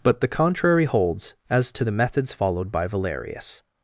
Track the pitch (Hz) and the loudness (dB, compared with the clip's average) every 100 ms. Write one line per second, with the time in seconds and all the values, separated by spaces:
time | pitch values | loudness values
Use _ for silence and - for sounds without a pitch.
0 | 127 117 127 - 165 180 175 170 156 117 | 4 2 -2 0 0 2 2 4 2 2
1 | 87 87 - _ _ 123 123 - 113 104 | 2 -2 -10 _ _ 0 0 -2 -2 0
2 | 120 - 131 - 98 90 95 82 90 98 | 0 0 -4 -2 0 0 -2 -2 -2 -2
3 | 92 67 58 - - - _ _ | -2 -4 -8 -12 -14 -16 _ _